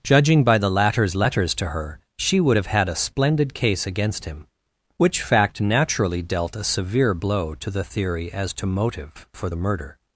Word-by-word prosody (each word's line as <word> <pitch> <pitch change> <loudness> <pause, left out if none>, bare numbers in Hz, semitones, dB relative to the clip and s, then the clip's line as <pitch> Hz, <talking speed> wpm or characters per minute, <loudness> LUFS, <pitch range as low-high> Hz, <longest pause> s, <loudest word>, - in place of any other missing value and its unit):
Judging 145 +2 +6
by 115 -2 +6
the 100 -2 0
latter's 105 0 +2
letters 95 -3 +1
to 100 - -4
her, 80 -1 -8 0.2
she 190 - +2
would 135 -11 +4
have 100 -4 0
had 105 -3 +2
a 85 - -4
splendid 140 - 0
case 105 -8 0
against 105 +2 -3
him, 75 -1 -12 0.5
which - - +2
fact 105 0 +2
naturally 105 - +1
dealt 85 0 -4
a 105 - -7
severe 105 +5 +1
blow 95 -3 -3
to 110 - -8
the 100 -1 -4
theory 85 -6 -5
as 95 -2 -5
to 95 - -7
motive 95 -6 -4
for 90 - -6
the 85 -2 -6
murder. 95 +1 -4
100 Hz, 190 wpm, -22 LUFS, 90-115 Hz, 0.5 s, Judging